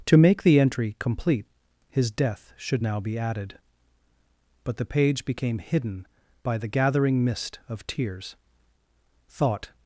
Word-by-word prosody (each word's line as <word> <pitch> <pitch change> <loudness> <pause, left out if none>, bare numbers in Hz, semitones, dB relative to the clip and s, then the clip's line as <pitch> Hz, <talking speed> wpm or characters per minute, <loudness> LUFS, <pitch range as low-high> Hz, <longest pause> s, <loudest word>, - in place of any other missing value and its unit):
To 160 - +9
make 170 +5 +8
the 160 -6 +8
entry 120 -6 +1
complete, 125 0 -1 0.4
his 125 -4 0
death 115 -2 -3
should 130 -4 -2
now 105 -2 -2
be 110 +3 -5
added. 110 -4 -5 1.1
But - - -5
the - - -3
page 140 -3 +2
became 120 -3 -3
hidden 110 - -3 0.4
by 115 -2 -2
the 115 +1 -6
gathering 135 +1 +2
mist 120 -3 -3
of 110 -4 -10
tears. 95 -8 -6 0.9
Thought - - -1
120 Hz, 140 wpm, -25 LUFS, 110-140 Hz, 1.1 s, To